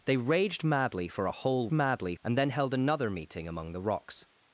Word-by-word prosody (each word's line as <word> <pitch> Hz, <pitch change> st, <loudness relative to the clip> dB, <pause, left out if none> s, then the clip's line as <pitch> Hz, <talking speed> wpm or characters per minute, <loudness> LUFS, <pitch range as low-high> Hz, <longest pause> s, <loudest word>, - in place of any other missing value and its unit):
They 135 Hz, -2 st, +4 dB
raged 170 Hz, -, +2 dB
madly 130 Hz, -, +1 dB
for 95 Hz, +3 st, -3 dB
a 90 Hz, -, 0 dB
whole 130 Hz, -3 st, 0 dB
madly, 130 Hz, -, +1 dB
and 120 Hz, +3 st, 0 dB
then 140 Hz, +1 st, +4 dB
held 135 Hz, -2 st, 0 dB
another 135 Hz, -1 st, +2 dB
meeting 85 Hz, -2 st, -7 dB
among 80 Hz, 0 st, -8 dB
the 90 Hz, -, -7 dB
rocks. 105 Hz, +2 st, -4 dB
130 Hz, 200 wpm, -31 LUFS, 90-140 Hz, -, They